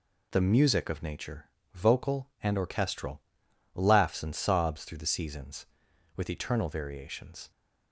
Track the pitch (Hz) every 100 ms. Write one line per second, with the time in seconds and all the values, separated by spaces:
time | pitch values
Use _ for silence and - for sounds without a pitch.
0 | _ _ _ 98 92 117 143 98 - 78
1 | 78 73 - 76 - _ _ 87 104 127
2 | - 139 131 _ 107 101 90 - 95 -
3 | 69 67 _ _ _ _ _ - 95 107
4 | 87 - 82 76 - 92 82 78 - 76
5 | 80 - 80 71 69 - - _ _ _
6 | _ - 90 85 - 120 82 80 71 69
7 | 69 - 82 82 - _ _ _ _